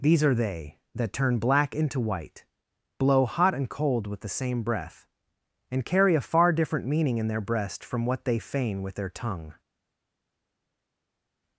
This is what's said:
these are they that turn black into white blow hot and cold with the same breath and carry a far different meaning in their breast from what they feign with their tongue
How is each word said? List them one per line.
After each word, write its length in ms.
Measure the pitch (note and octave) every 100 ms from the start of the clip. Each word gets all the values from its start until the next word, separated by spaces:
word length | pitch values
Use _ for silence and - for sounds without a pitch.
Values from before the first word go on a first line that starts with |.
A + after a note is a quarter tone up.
these 220 | C#3+ E3
are 100 | D3
they 460 | A#2+ A2 E2+ D2+ _ _
that 180 | A2+ A2+
turn 240 | - C3 B2
black 380 | A#2 C#3 C#3+
into 240 | D3 D#3 C3+
white 460 | A2 F#2 D2+ - _ _ _ _ _ _
blow 300 | C3+ C3+ B2+
hot 260 | - F#3
and 160 | D#3 C3
cold 380 | - D3 A#2+ G2+
with 140 | G#2
the 80 | G#2
same 340 | - B2+ B2
breath 420 | A2+ G#2+ D#2+ - _ _ _ _ _ _ _
and 160 | C3
carry 300 | - F#3 G3
a 120 | D#3 -
far 240 | E3 F3
different 360 | D#3 D#3 D3 G2+
meaning 320 | D3+ D3+ A#2
in 80 | A2
their 140 | A2
breast 440 | G#2 A2+ G2+ -
from 220 | - A#2+ A#2
what 180 | B2+
they 140 | - A#2
feign 420 | - C#3 A#2+ G2
with 160 | F#2+
their 140 | F#2+ F#2+
tongue 460 | - A#2+ F2+ D#2 - _ _ _ _ _ _ _ _ _ _ _ _ _ _ _ _ _ _ _